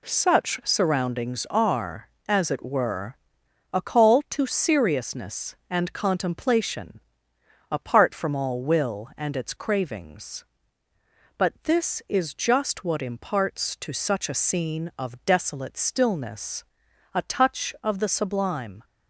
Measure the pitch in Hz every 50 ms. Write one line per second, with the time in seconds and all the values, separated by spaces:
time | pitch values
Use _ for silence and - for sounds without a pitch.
0 | - - - - - 370 320 214 - - - - - - - - 190 156 151 135
1 | 127 123 123 120 120 120 123 120 - - - 214 226 202 143 120 101 87 82 98
2 | - _ _ _ _ - 208 196 175 - 147 - - 127 139 135 123 117 98 92
3 | 98 113 - _ _ _ _ _ _ _ _ _ _ _ - 185 - - - 240
4 | 220 214 233 285 294 _ - - 269 - - - - - 311 294 247 185 147 131
5 | - - - 135 101 98 - - - - - _ _ _ 180 180 175 175 _ -
6 | - 196 190 185 - 180 170 - - 262 240 226 208 - - - 87 76 - 110
7 | _ _ _ _ _ _ _ _ _ _ _ _ _ _ 156 147 _ - - 220
8 | 185 - - - - 151 143 139 135 131 123 123 127 143 165 160 143 123 104 101
9 | 113 - - - 147 147 139 135 120 - - _ - - 208 202 185 143 117 95
10 | 87 78 76 120 - - - - - _ _ _ _ _ _ _ _ _ _ _
11 | _ _ _ _ _ _ _ - 220 240 - _ _ - 320 339 339 - - -
12 | - - - 190 175 151 - - - 240 240 277 269 - - - - 175 160 147
13 | 139 123 120 - - - - 196 196 - _ - - - - _ - - 135 -
14 | - - 202 190 - - 170 - - - - 175 165 160 156 160 165 170 _ -
15 | 131 127 120 - _ - 185 175 - - - 135 131 - _ - - - - -
16 | 254 233 196 151 127 107 107 101 - - - - - _ _ _ _ _ _ _
17 | _ _ _ 185 - - - - 262 262 - - - - - - - 214 202 190
18 | 214 196 - - 214 190 202 196 196 185 165 139 120 107 90 107 - _ _ _
19 | _